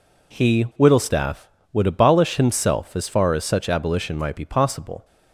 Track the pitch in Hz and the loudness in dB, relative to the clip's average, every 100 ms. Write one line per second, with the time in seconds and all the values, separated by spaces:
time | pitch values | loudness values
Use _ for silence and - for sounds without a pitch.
0 | _ _ _ - 123 113 117 - 143 135 | _ _ _ -2 0 2 -2 4 4 4
1 | - 80 69 78 _ _ _ 104 98 85 | 2 -2 -2 -8 _ _ _ -2 -2 4
2 | 120 170 165 - 127 - - 60 - 90 | 4 4 2 0 0 0 -2 -2 -4 -8
3 | - 104 92 80 - 98 - 85 82 87 | -4 -2 0 -2 -2 -4 -2 -4 -2 -4
4 | - 78 76 71 78 131 135 - 82 85 | -4 -6 -6 -8 -6 -2 -2 -4 -14 -16
5 | _ _ _ | _ _ _